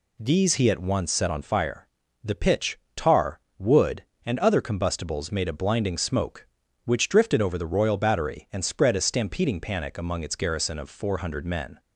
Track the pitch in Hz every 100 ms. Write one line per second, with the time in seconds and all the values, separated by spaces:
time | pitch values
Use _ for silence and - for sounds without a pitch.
0 | _ - 110 180 190 - 120 95 92 98
1 | 87 - 90 76 - 104 78 - _ _
2 | _ _ 107 101 185 - - - _ -
3 | 160 135 73 - _ _ 98 143 80 65
4 | _ _ - 127 208 190 - 98 95 -
5 | 85 73 73 101 90 78 95 117 101 85
6 | - 123 71 - - _ _ _ - 123
7 | - 208 220 123 98 87 82 95 110 101
8 | 110 98 73 60 _ 98 - - 135 98
9 | - 127 104 - 175 87 - 95 71 -
10 | 85 85 76 - 90 78 - 78 69 -
11 | 101 92 90 76 85 85 64 - _